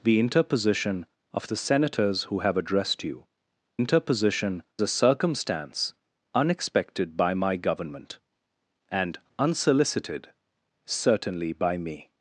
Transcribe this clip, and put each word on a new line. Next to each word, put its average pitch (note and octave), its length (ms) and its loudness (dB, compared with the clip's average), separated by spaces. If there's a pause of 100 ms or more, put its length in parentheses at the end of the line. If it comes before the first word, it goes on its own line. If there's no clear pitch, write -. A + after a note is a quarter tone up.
The A2 160 4
interposition G#2+ 840 0 (260)
of - 180 -6
the A2 100 -4
Senators C#3 680 0
who G2+ 140 -4
have F#2 180 2
addressed F#2 460 0
you C#2 220 -8 (520)
interposition G#2+ 880 0 (180)
a G#2 60 2
circumstance B2 1080 0 (400)
unexpected G#2+ 840 0
by F2 160 2
my F#2+ 240 0
government, E2 640 -6 (720)
and F#2 280 -4 (200)
unsolicited C#3 920 0 (560)
certainly F2+ 680 -2
by F2+ 260 -2
me. D#2+ 320 -10 (100)